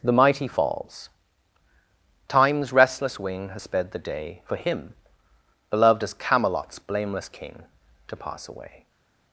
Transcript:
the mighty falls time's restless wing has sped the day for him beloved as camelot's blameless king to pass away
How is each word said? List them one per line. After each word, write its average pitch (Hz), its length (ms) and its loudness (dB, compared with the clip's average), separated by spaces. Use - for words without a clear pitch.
the 123 80 2
mighty 135 360 4
falls - 640 -4
time's 139 460 2
restless 131 460 4
wing 95 300 -6
has 98 140 -12
sped 92 340 -4
the - 60 -6
day 78 460 -8
for - 100 -4
him 110 380 -6
beloved 110 320 4
as 101 100 -6
camelot's 98 640 0
blameless 101 520 -6
king - 340 -16
to - 60 -10
pass - 320 -12
away - 360 -18